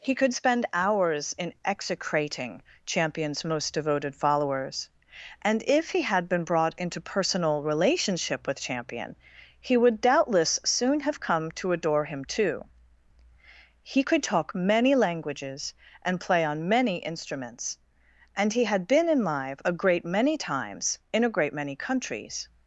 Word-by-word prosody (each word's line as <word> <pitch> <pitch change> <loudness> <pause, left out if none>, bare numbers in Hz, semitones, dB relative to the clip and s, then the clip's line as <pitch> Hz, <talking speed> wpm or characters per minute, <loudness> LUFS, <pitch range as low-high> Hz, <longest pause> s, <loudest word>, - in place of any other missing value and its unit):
He 265 -1 0
could 270 -1 +3
spend 245 -1 +2
hours 175 -5 +1
in 175 -2 -6
execrating 155 -9 -3 0.2
Champion's 155 -3 -1
most 160 -3 -2
devoted 145 -2 -1
followers, 145 -2 -1 0.5
and 215 +2 +2
if 305 +3 +3
he 370 - +2
had 185 - +1
been 175 -1 0
brought 160 -1 +1
into 175 -1 -5
personal 165 -4 0
relationship 175 - +1
with - - -3
Champion - - -7 0.4
he 255 -2 +2
would 235 -2 +4
doubtless 245 - +4
soon 275 +5 +3
have 290 0 -2
come 160 -2 -1
to 185 +2 -4
adore 155 -3 +1
him 140 -3 -8
too. - - -1 1.2
He 270 - +1
could 320 0 +2
talk 170 -1 0
many 225 +9 +4
languages 150 - -2 0.3
and 180 0 -2
play 175 -4 +3
on 155 +5 -3
many 225 -7 +3
instruments, 145 -7 -7 0.6
and 210 +2 +2
he 245 0 +3
had 200 -5 0
been 325 +4 +5
in 265 -9 +3
live 135 -3 -3
a 180 - +3
great 175 -1 +1
many 230 - +2
times - - -3
in 220 +3 +3
a 240 - +3
great 150 -9 0
many 145 -2 -5
countries. 260 - -5
175 Hz, 150 wpm, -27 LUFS, 150-235 Hz, 1.2 s, been